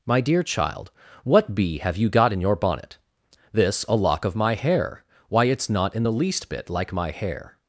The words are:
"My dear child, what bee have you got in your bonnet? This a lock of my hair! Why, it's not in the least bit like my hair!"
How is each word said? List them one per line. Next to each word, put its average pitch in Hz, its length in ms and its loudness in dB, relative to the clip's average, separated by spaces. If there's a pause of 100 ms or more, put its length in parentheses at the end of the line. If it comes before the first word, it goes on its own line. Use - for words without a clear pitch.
"My 123 160 2
dear 160 220 0
child, - 480 -4 (320)
what 190 300 4
bee 92 260 0
have 90 180 -2
you 110 120 2
got 113 240 4
in 92 80 -2
your 98 140 2
bonnet? 87 420 -4 (540)
This 104 360 2
a 110 80 2
lock 90 300 2
of 90 100 -2
my 110 200 0
hair! 143 480 -2 (260)
Why, 113 160 4
it's 127 240 -2
not 98 260 0
in 113 80 0
the 117 100 0
least 170 380 -2
bit - 200 -8
like 87 220 -4
my 87 200 -4
hair!" - 440 -8 (120)